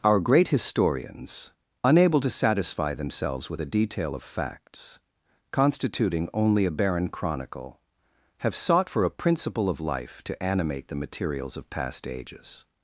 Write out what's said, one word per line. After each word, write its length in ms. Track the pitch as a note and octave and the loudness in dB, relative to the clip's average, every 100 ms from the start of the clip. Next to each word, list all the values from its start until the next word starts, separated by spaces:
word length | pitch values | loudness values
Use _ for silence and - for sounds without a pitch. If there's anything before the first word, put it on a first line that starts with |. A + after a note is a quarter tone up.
Our 160 | G#2+ G#2+ | 6 4
great 280 | F2 C#3+ F3+ | 6 4 4
historians, 1040 | C#3 - - F2+ C2+ A1 - C2 - - _ _ _ | 0 0 2 2 2 -6 -14 -14 -14 -16 _ _ _
unable 380 | B2+ D#3+ F3+ D#3 | 4 6 6 4
to 80 | C3 | 2
satisfy 680 | - A#2 G2+ F2 - D2+ | 2 2 2 -2 -2 -2
themselves 560 | C2+ C#2+ - E2 C2+ C#2 | -2 -6 -4 -4 -4 -6
with 100 | D2+ | -6
a 60 | |
detail 500 | D2 G#2+ A2 - D#2+ | -2 0 0 -2 -4
of 80 | C#2 | -6
facts, 760 | - - C2+ G1+ _ - - - _ _ _ _ _ | -8 -6 -6 -8 _ -16 -16 -18 _ _ _ _ _
constituting 800 | - C#3 - B2+ - G#2 D#2+ E2+ G#2+ | 2 2 2 -4 0 0 2 -2 2
only 300 | A2 G#2 F#2 | 4 4 2
a 60 | |
barren 380 | D#2 G2 F2 F2+ | 2 0 2 -2
chronicle, 720 | - E2+ C#2+ C2+ C2+ C2 - _ _ _ _ _ _ | -2 -4 -4 -6 -10 -12 -16 _ _ _ _ _ _
have 140 | A2+ | -4
sought 360 | - - E3+ F#3+ | -2 2 2 2
for 180 | A#2 | 0
a 60 | F2+ | 0
principle 580 | - E3+ E3 - G#2+ F#2+ | 2 0 0 -2 0 0
of 100 | D#2+ | 0
life 420 | D#2+ C2+ B1 - | -2 -4 -6 -12
to 180 | - - | -10 -4
animate 460 | F#2 F#2+ E2 C#2 - | 0 0 0 -4 -6
the 80 | D2 | -6
materials 600 | C#2+ - D#2+ C#2 C2+ D2 | -6 -4 -4 -2 -6 -8
of 140 | - | -8
past 380 | - C2 - C2+ | -6 -6 -6 -10
ages. 560 | B1+ B1 - - - _ _ | -10 -12 -16 -18 -18 _ _